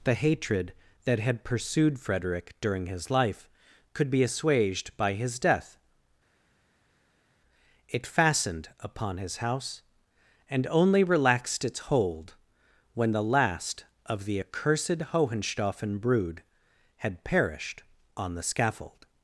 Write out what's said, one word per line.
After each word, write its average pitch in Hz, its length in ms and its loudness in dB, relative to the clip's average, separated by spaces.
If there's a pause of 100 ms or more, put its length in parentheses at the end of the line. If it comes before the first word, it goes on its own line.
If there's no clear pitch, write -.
The 127 120 2
hatred 113 580 -2 (320)
that 120 140 2
had 117 240 -2
pursued 143 560 0
Frederick 90 600 -4
during 95 260 -2
his 90 220 -8
life 131 400 0 (440)
could 143 160 -2
be 131 140 4
assuaged 117 720 0
by 101 160 0
his 117 260 -6
death. - 380 0 (2000)
It - 180 -4
fastened 104 640 2 (100)
upon 98 380 -6
his 92 200 -8
house 123 440 -4 (680)
and 131 180 0
only 190 360 6
relaxed 139 600 4
its 117 160 -4
hold 90 540 0 (600)
when 117 180 0
the 107 100 0
last 110 600 0 (220)
of 104 180 -6
the 101 160 -2
accursed 156 600 -2 (120)
Hohenstaufen 107 880 -2
brood 101 440 0 (540)
had 98 260 -6
perished 107 600 -2 (320)
on 90 200 -6
the 85 80 -8
scaffold. - 600 -4 (180)